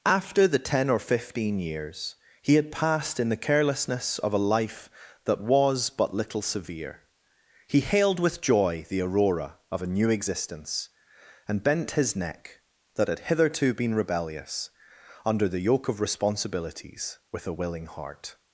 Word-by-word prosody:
After 195 +1 +5
the 145 -7 +3
ten 135 0 0
or - - +5
fifteen 120 -4 -2
years 80 -3 -6 0.3
he 145 - +6
had 150 0 +3
passed 155 -2 0
in 120 -2 +1
the 110 - 0
carelessness 140 -2 +1
of 105 0 -2
a 100 0 +2
life 110 +1 0 0.4
that - - +1
was 135 +2 +4
but 135 - 0
little 110 +1 -3
severe, 90 -6 -5 0.6
he 140 0 +4
hailed 200 +5 +3
with 170 -1 +1
joy 90 - +3
the 95 - -2
aurora 95 -1 0
of 95 -1 -4
a - - -4
new 100 +5 +2
existence, 95 -7 -2 0.6
and 105 -1 -2
bent 150 +3 +2
his 135 -8 +2
neck, 85 -5 -8 0.3
that - - +2
had - - -4
hitherto 160 -6 +3
been 115 0 -1
rebellious, 85 -7 -3 0.5
under 110 -1 +2
the 90 0 -4
yoke 125 +8 +2
of 110 -5 -2
responsibilities 100 -5 -2
with - - -8
a - - -4
willing 85 -2 -6
heart. 80 - -12
110 Hz, 155 wpm, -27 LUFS, 95-140 Hz, 0.6 s, he